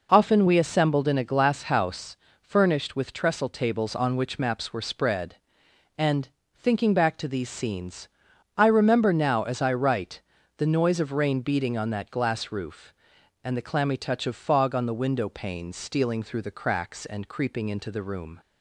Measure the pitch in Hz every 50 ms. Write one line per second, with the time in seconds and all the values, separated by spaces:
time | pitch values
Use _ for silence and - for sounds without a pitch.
0 | _ - 185 208 208 - 220 208 196 180 180 170 160 - - 190 160 160 147 147
1 | 139 147 143 135 120 - 135 135 135 143 139 - - - 147 113 95 90 92 -
2 | - - - _ _ _ _ _ _ _ - 202 196 185 160 139 - - - 135
3 | 131 - - - - 165 160 - 143 123 - - 135 117 104 113 110 107 - -
4 | 127 127 127 127 131 - - - 139 120 113 - - - - 113 - - - -
5 | 139 123 104 92 87 85 - _ _ _ _ _ _ _ _ _ _ _ _ -
6 | 156 151 147 143 135 - _ _ _ _ _ _ - 247 233 - 240 214 196 180
7 | 165 160 - - - 139 135 131 127 - - - - 113 101 90 90 90 - -
8 | - _ _ _ _ _ _ _ _ _ _ - 208 226 220 220 208 220 226 240
9 | 214 208 170 156 151 139 123 113 104 - 127 - 143 131 127 123 135 139 123 104
10 | 90 _ - - _ _ _ _ _ _ _ - 151 156 156 165 165 175 180 170
11 | 160 135 139 143 147 143 135 131 120 147 143 139 135 120 120 113 107 113 110 101
12 | 95 _ - 127 120 117 113 117 - - 113 101 87 76 - - - - _ _
13 | _ _ _ _ _ _ _ _ _ 127 127 123 - - - 151 143 143 135 -
14 | - - 127 - - 131 117 - - - 151 139 135 131 135 127 123 117 117 113
15 | 131 135 135 123 107 98 _ - - 98 90 85 87 85 90 - - - - 139
16 | 127 120 117 113 107 - - 117 104 107 _ - - 127 104 90 87 - - -
17 | - - 107 104 101 _ - - 143 123 - 123 107 107 104 101 - 113 98 104
18 | 95 98 98 92 82 80 82 85 _ _ _ _